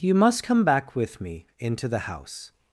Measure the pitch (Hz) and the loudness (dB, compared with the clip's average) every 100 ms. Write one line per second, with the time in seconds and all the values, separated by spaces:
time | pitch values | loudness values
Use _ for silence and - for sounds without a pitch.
0 | 180 190 220 240 - 233 180 135 131 131 | 4 4 4 2 0 2 4 2 0 -4
1 | 113 - 90 82 _ _ 117 117 127 113 | -4 -6 -12 -12 _ _ -6 -4 -4 -4
2 | 101 80 - - - _ _ | -6 -12 -14 -18 -20 _ _